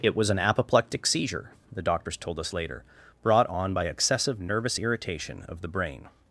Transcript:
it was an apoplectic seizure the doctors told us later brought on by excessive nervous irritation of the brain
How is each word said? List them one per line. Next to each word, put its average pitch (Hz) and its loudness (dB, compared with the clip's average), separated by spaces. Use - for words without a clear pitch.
it 110 2
was 104 4
an 95 4
apoplectic 104 2
seizure 135 -2
the 98 -6
doctors 85 -2
told 82 -6
us 80 -6
later 80 -6
brought 113 6
on 92 -2
by 90 0
excessive 113 0
nervous 107 -2
irritation 98 -4
of 85 -10
the 87 -6
brain 80 -4